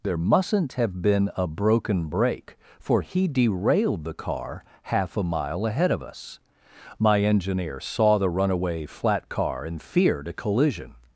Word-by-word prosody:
There 95 -5 -1
mustn't 175 - +2
have 110 -8 -2
been 100 0 +3
a 90 - 0
broken 100 +1 +1
brake, 75 - -2 0.2
for - - +1
he 185 +1 -1
derailed 115 - +1
the 80 +1 -6
car - - -7 0.2
half 95 -3 -2
a 105 - 0
mile 85 +3 -2
ahead 140 +12 +1
of - - 0
us. - - -12 0.6
My 105 -1 +4
engineer 95 -8 0
saw 105 +8 +3
the 95 -2 +1
runaway 90 -3 -1
flat - - -2
car 75 - -3
and 80 -1 -7
feared 70 +2 +1
a 85 - -6
collision.... 120 +6 -1
95 Hz, 155 wpm, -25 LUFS, 85-110 Hz, 0.6 s, My